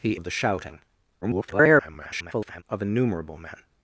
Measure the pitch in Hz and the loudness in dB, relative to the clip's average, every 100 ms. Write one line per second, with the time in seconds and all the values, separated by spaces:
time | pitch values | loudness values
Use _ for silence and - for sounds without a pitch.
0 | 113 95 90 - 113 95 - - _ _ | -2 -2 -4 -2 0 0 -6 -16 _ _
1 | _ _ 107 95 - 98 147 151 - 76 | _ _ -2 -2 -2 4 8 8 4 -16
2 | 76 - - 117 104 87 - 104 101 113 | -10 -10 -6 -6 -6 -12 -8 -4 0 2
3 | 123 87 78 82 82 - _ _ | 2 0 -6 -14 -16 -18 _ _